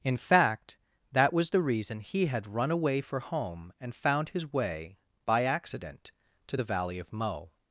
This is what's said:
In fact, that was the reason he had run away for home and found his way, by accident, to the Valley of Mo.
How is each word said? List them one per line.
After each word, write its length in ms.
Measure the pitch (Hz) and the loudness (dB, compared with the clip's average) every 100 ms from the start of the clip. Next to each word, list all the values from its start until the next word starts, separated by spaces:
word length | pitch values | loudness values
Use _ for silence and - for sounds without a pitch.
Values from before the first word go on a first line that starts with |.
In 140 | 135 127 | 0 -2
fact, 600 | - 180 127 110 - - _ _ _ | 4 6 6 0 -12 -20 _ _ _
that 220 | 131 139 | 4 4
was 160 | 170 170 | 4 2
the 120 | 190 | 2
reason 380 | 156 113 104 107 | 2 0 -2 -8
he 260 | 104 190 170 | -4 0 0
had 200 | 123 101 | 0 -2
run 260 | 110 135 | -2 0
away 300 | 170 156 135 | 2 2 0
for 180 | - 135 | -2 -6
home 520 | - 160 101 85 87 - | -4 -4 -4 -8 -14 -12
and 140 | 123 | -12
found 360 | - 147 143 156 | -2 0 2 0
his 220 | 180 156 | -6 -4
way, 460 | 139 104 80 82 98 _ _ - | -2 -2 -4 -10 -16 _ _ 0
by 180 | 113 | 2
accident, 680 | 127 160 - 98 80 - - _ _ _ - | 2 -2 -6 -10 -10 -14 -20 _ _ _ -6
to 100 | |
the 100 | 127 | -6
Valley 360 | 110 95 90 90 | -2 -2 -2 -6
of 140 | 87 | -8
Mo. 380 | 107 110 80 80 _ _ | -4 -4 -4 -12 _ _